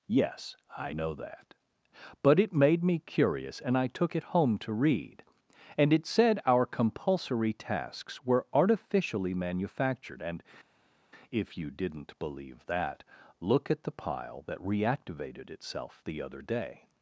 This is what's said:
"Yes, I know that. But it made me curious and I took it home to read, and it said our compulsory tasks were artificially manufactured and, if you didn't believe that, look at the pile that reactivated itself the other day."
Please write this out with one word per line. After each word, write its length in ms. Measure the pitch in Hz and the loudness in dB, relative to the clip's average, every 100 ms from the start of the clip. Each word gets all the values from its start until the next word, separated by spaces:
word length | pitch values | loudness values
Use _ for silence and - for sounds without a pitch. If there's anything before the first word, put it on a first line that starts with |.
| - | 0
"Yes, 480 | 120 95 - - - _ | 0 0 -4 -16 -18 _
I 200 | - 143 | -10 -8
know 200 | 80 80 | -4 -4
that. 400 | 73 60 - _ - _ _ _ - - - | -4 -12 -14 _ -20 _ _ _ -20 -20 2
But 160 | 139 156 | 4 6
it 140 | 214 | 4
made 300 | 160 139 170 | 4 4 6
me 160 | 180 165 | 2 0
curious 600 | - - 113 71 65 - | -2 2 2 2 -6 -6
and 180 | 127 131 | 0 0
I 120 | 127 | 0
took 280 | - 170 | -2 -2
it 200 | 165 - | -2 0
home 240 | 175 139 104 | 2 4 2
to 120 | - | -2
read, 520 | 107 151 104 57 - _ _ _ - - | 0 2 2 -4 -16 _ _ _ -20 -8
and 160 | - 143 | 2 4
it 140 | 160 | 4
said 340 | - - 233 180 | 2 4 4 4
our 220 | - 123 123 | 4 4 2
compulsory 840 | - 113 - - 185 - 120 110 | 2 0 2 0 0 0 0 0
tasks 720 | 107 - 98 60 - - - | -2 -4 -4 -4 -10 -14 -10
were 220 | 123 123 - | 0 0 2
artificially 800 | 139 190 226 _ 196 - 104 92 | 2 4 2 _ -2 0 -2 -2
manufactured 880 | 92 90 90 98 - 131 127 - 69 | -2 -2 -2 -4 -2 -2 -2 -10 -8
and, 220 | 82 85 _ - _ _ _ _ _ - - | -8 -8 _ -20 _ _ _ _ _ -20 -6
if 260 | 113 95 - | -4 -4 -6
you 120 | 76 | -10
didn't 480 | 69 92 73 71 - | -4 -6 -6 -14 -8
believe 480 | 80 69 67 64 - | -8 -8 -14 -16 -4
that, 380 | 87 76 69 - - - _ | -2 -2 -6 -20 -20 -20 _
look 280 | 87 135 - | 2 2 2
at 140 | 156 | -4
the 80 | - | -4
pile 520 | - - 67 60 62 - | -8 -6 -6 -8 -12 -10
that 120 | - | -8
reactivated 920 | 95 104 107 139 - 73 69 - - | -2 0 0 -2 -6 -10 -10 -12 -16
itself 520 | 78 - - 60 - - | -16 -12 -10 -12 -12 -10
the 160 | 76 | -8
other 200 | 67 65 | -10 -12
day." 460 | 69 117 71 - _ _ | -6 -4 -4 -12 _ _